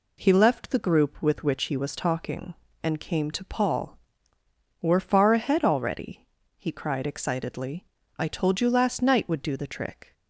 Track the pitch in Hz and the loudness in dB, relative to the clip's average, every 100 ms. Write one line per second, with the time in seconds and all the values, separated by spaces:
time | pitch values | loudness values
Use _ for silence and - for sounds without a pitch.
0 | _ _ - 185 220 - - 240 - 160 | _ _ 4 6 6 4 -4 -2 2 2
1 | 147 - 151 147 147 135 - 135 139 - | 2 0 -2 0 -2 -2 -4 -4 -4 -2
2 | 175 165 - 139 - - _ _ 160 156 | -2 -2 -4 -8 -10 -16 _ _ -4 -4
3 | - 160 151 - 190 - 196 123 - - | -2 -2 -2 -6 -10 -2 0 0 -6 -14
4 | _ _ _ _ _ _ _ _ 165 180 | _ _ _ _ _ _ _ _ 2 2
5 | - 196 208 226 226 311 214 143 120 - | 4 4 6 4 2 2 2 2 -2 -6
6 | - - _ _ _ _ 170 - 156 131 | -10 -14 _ _ _ _ -8 -6 -4 -4
7 | 143 - - 127 123 - 131 165 _ _ | -4 -6 -6 -4 -6 -6 -8 -8 _ _
8 | _ - 156 - 185 190 240 247 254 - | _ -6 -6 0 0 2 2 2 2 0
9 | 254 254 - 156 - 135 143 - - - | 2 2 0 -4 -4 -6 -8 -8 -10 -10
10 | - _ | -20 _